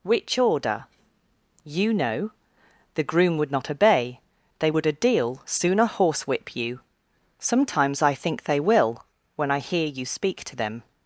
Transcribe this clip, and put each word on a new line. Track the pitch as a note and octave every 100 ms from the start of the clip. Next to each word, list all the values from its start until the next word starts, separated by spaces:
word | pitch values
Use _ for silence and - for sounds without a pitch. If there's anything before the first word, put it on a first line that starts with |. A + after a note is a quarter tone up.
"Which | F3+ A#3 - -
order, | B3 D3 A#2+ G#2+ - _ _ _ _ _ _ _
you | D3+ D#3 G#3+
know, | G#3+ B2 A2+ G#3+ _ _ _ _ _ _
the | -
groom | C#3+ E3 F3+ D#3+
would | D3
not | C#3 -
obey. | C#3+ G#3+ D#3+ B2 B2+ _ _ _ _
They | D#3
would | D#3 D3+
a |
deal | D3 B3 G#3 A#2+ C3
sooner | - - F3 G3 A3+
horsewhip | - F3 D3 - C3 -
you. | - A#2 B2+ _ _ _ _ _ _
Sometimes | - A#3+ C#4 D#3 C#3 C#3
I | D3+
think | C#3 F3 D#3
they | - D3
will, | D#3+ A3 A#2 A#2+ - _ _
when | - C#3+
I | C#3+
hear | - F3 D#3
you | C3
speak | B2+ - F#3+ -
to | -
them." | B2+ G#2+ A#2 _ _